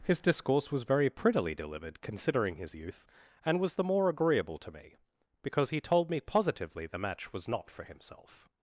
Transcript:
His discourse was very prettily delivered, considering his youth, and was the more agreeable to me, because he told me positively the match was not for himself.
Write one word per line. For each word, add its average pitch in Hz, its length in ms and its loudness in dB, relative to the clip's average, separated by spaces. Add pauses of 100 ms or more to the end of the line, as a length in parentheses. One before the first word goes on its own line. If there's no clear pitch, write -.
His 180 160 2
discourse 143 520 2
was 135 120 -2
very 139 260 4
prettily 113 480 2
delivered, 78 460 -8
considering 107 540 0
his 82 180 -10
youth, 80 320 -12 (400)
and 160 140 2
was 185 160 -2
the 190 80 0
more 190 260 2
agreeable 151 500 0
to - 120 -12
me, 76 240 -18 (480)
because 139 280 0
he 151 100 -2
told 175 280 2
me 160 120 -2
positively 92 680 0
the 90 100 -8
match 95 360 -4
was 98 160 -6
not 113 200 -4
for - 140 -14
himself. - 640 -16 (140)